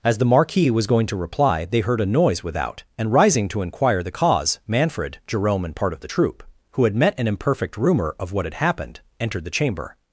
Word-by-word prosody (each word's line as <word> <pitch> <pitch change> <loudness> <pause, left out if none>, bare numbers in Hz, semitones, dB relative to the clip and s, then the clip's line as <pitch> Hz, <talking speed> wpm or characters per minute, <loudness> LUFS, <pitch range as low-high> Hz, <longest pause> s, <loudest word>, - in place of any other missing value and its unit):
As 115 -1 +2
the 130 - +2
Marquis 150 +5 +4
was 115 -2 +1
going 115 -1 +3
to 105 - -4
reply, 85 - 0
they 115 +6 0
heard 120 0 -1
a 100 - 0
noise 100 - +2
without, - - -6
and 110 0 -3
rising 160 - +5
to 100 +4 -4
inquire 95 +3 0
the 90 - -7
cause, - - +1
Manfred, 155 +9 -1
Jerome, 105 -3 -1
and 80 -3 -9
part - - -2
of - - -13
the - - -14
troop, - - -2 0.3
who 130 - +2
had 105 -2 +1
met 170 - +2
an 120 - -1
imperfect 100 -3 -2
rumour 75 - +1
of 95 -2 -8
what 100 -3 -3
had 80 - -8
happened, - - -2 0.2
entered 105 -7 -4
the - - -10
chamber. - - -3
110 Hz, 225 wpm, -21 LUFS, 95-125 Hz, 0.3 s, rising